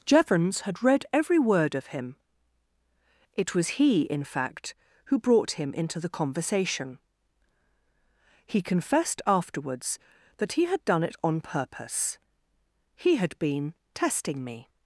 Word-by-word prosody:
Jevons 195 - +5
had 195 +2 -7
read 265 +2 +5
every 320 +4 +4
word 185 - +3
of 135 +1 -5
him; 130 -1 -9 1.2
it 200 -2 -2
was 175 +8 0
he, 280 -8 +6
in 145 -1 -4
fact, 130 -2 -5 0.3
who 275 - +2
brought 235 -2 +4
him 145 -5 -5
into 165 +1 -4
the 175 - -5
conversation. 160 - -2 1.5
He 215 - 0
confessed 185 - +1
afterwards 145 -9 -1 0.4
that - - -2
he 335 - +3
had 380 +2 -2
done 165 -1 +3
it 170 - -3
on 160 -1 +1
purpose. - - -3 0.8
He 355 -1 +4
had 175 - -2
been 145 -1 -2 0.2
testing 160 - -1
me. 120 0 -12
170 Hz, 135 wpm, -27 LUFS, 145-245 Hz, 1.5 s, he